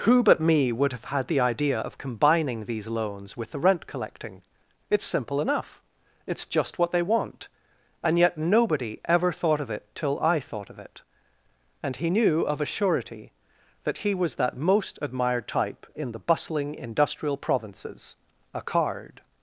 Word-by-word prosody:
"Who 245 +2 +7
but 210 - +7
me 155 -5 +4
would 140 +3 +1
have 125 -1 -10
had 135 0 -2
the 155 -5 +2
idea 125 0 +1
of - - -6
combining 135 -2 +2
these 110 -3 -5
loans 105 -3 -5
with 115 -2 -7
the - - -5
rent 185 +3 +4
collecting? - - -9 0.5
It's 420 0 +3
simple - - 0
enough! - - -2 0.4
It's - - -2
just - - -1
what 175 0 +2
they 175 0 +3
want! 225 +6 -1 0.5
And 170 0 +2
yet 175 -1 +5
nobody 155 - +2
ever 175 +1 +4
thought 155 -3 +1
of 145 -5 -5
it 105 -1 -5
till 145 -3 -1
I 160 0 +4
thought 105 -7 -9
of - - -17
it!" - - -15 0.8
And 135 -2 -3
he 165 - -1
knew 175 -4 +3
of 150 0 -2
a - - +2
surety 195 +4 -2 0.5
that - - -2
he 205 -1 0
was 180 -4 -1
that 125 -2 0
most 190 +9 +1
admired 125 -4 -1
type - - -2
in 135 -6 -5
the 115 - -8
bustling, 150 -2 0
industrial 140 +4 0
provinces 110 -8 -4 0.4
a - - -4
card. - - -2
145 Hz, 175 wpm, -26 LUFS, 125-170 Hz, 0.8 s, Who